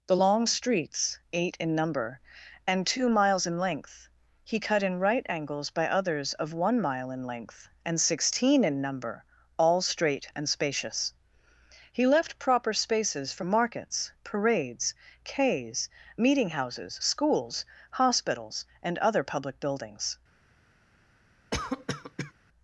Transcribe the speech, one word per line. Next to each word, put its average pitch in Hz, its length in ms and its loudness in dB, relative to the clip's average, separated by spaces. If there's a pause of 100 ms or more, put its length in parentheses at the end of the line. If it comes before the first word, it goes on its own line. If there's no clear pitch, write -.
The 185 100 6
long 196 300 4
streets, - 720 -2 (140)
eight 175 260 -2
in 165 160 0
number, 139 460 -2 (460)
and 185 180 0
two 254 220 0
miles 196 380 4
in 170 120 -2
length, - 500 -4 (360)
he 220 160 -2
cut 208 240 2
in 185 160 -2
right 214 280 2
angles 147 420 -6
by 165 180 0
others 165 460 0
of 160 180 -4
one 202 280 0
mile 131 300 -2
in 131 140 -8
length, 120 440 -10 (160)
and 165 160 -2
sixteen 254 640 2
in 143 180 2
number, 131 440 -6 (340)
all 170 220 4
straight - 560 -2
and 147 120 -4
spacious. - 680 -4 (760)
He 247 160 2
left 302 320 4
proper 240 340 2
spaces 202 600 -2
for - 100 -8
markets, 214 720 0 (100)
parades, 202 720 -2 (300)
quays, 151 640 -2 (280)
meeting 247 340 4
houses, 123 500 -6
schools, 160 640 0 (280)
hospitals, 139 720 0 (160)
and 175 160 -2
other 175 260 2
public 139 360 -6
buildings. 127 580 -6 (2500)